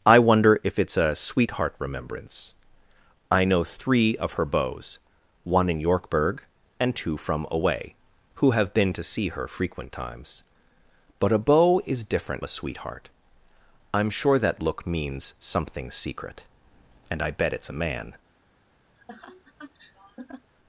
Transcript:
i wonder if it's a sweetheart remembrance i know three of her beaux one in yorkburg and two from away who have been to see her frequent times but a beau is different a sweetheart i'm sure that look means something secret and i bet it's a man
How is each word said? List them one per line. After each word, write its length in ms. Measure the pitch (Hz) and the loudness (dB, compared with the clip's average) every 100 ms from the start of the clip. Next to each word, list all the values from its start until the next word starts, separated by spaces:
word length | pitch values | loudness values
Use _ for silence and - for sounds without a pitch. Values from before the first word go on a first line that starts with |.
i 120 | 104 120 | 10 8
wonder 420 | 117 110 107 107 | 10 8 8 6
if 160 | 98 107 | 2 0
it's 180 | 90 - | 0 2
a 180 | 80 | 0
sweetheart 600 | 76 - - 120 - 78 - | 0 -2 0 0 0 -4 -4
remembrance 760 | 69 65 62 57 - - - - _ - _ _ _ _ _ | -8 -8 -10 -12 -10 -10 -10 -16 _ -20 _ _ _ _ _
i 160 | 92 | 2
know 180 | 95 90 | 4 2
three 540 | 85 - - 123 110 113 | 0 -6 0 2 2 0
of 160 | 82 | -6
her 120 | - | -4
beaux 520 | 76 76 65 - - - _ _ _ _ | -2 -2 -2 -6 -14 -16 _ _ _ _
one 260 | 87 90 90 | 0 0 2
in 100 | 80 | 0
yorkburg 600 | 80 90 - 76 80 127 - _ _ _ | 0 0 0 -2 -2 -4 -18 _ _ _
and 160 | 127 | -4
two 220 | 123 85 76 | -2 -6 -6
from 280 | - 78 76 | -4 -4 -4
away 420 | 82 87 67 - _ _ _ _ | -2 -2 -2 -8 _ _ _ _
who 140 | - 139 | 0 2
have 240 | 113 98 | 2 0
been 200 | 110 95 | 2 0
to 100 | 87 | 0
see 240 | 87 - 95 | -4 -4 -4
her 180 | 71 | -6
frequent 460 | 65 - 92 - 65 | -10 -4 -4 -4 -12
times 500 | - 62 60 - - _ _ _ _ _ _ _ _ | -10 -10 -10 -14 -16 _ _ _ _ _ _ _ _
but 120 | 101 | 2
a 60 | 107 | 2
beau 460 | 113 151 175 180 - | 4 6 6 4 0
is 200 | 127 107 | -6 -2
different 400 | 87 - 71 | -4 -2 -8
a 80 | - | -6
sweetheart 600 | - 71 - - 62 - _ _ _ _ _ _ _ _ | -6 -6 -8 -12 -12 -18 _ _ _ _ _ _ _ _
i'm 160 | 101 107 | 0 0
sure 280 | - 143 135 | 0 2 4
that 220 | 104 - | 2 0
look 240 | 78 - | -2 -2
means 500 | - 85 73 67 - - | -4 -2 -4 -4 -6 -6
something 500 | - 90 82 - 64 | -4 -2 -2 -8 -4
secret 540 | - - - - - - _ _ _ _ - - | -2 -4 -6 -12 -14 -20 _ _ _ _ -20 -10
and 120 | 78 | -6
i 100 | 78 | -6
bet 220 | 76 82 | -2 -2
it's 160 | - - | -2 -8
a 40 | |
man 440 | 71 82 62 57 - _ _ _ _ _ _ _ _ - 214 - 370 _ _ 285 _ - _ 392 - 254 262 _ _ | -6 -6 -6 -10 -18 _ _ _ _ _ _ _ _ -20 -20 -20 -20 _ _ -20 _ -20 _ -20 -20 -20 -20 _ _